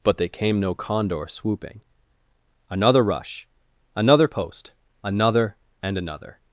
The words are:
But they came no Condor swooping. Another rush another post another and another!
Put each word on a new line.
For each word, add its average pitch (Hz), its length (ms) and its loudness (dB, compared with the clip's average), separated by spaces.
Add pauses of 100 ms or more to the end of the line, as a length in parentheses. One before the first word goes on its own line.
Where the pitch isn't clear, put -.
But 101 140 2
they 90 120 -4
came 107 300 -2
no 95 140 -2
Condor 92 540 -4
swooping. - 540 -8 (880)
Another 117 340 4
rush - 440 -4 (480)
another 143 320 6
post - 460 -8 (320)
another 110 540 2 (240)
and 95 160 -4
another! 80 420 -8 (140)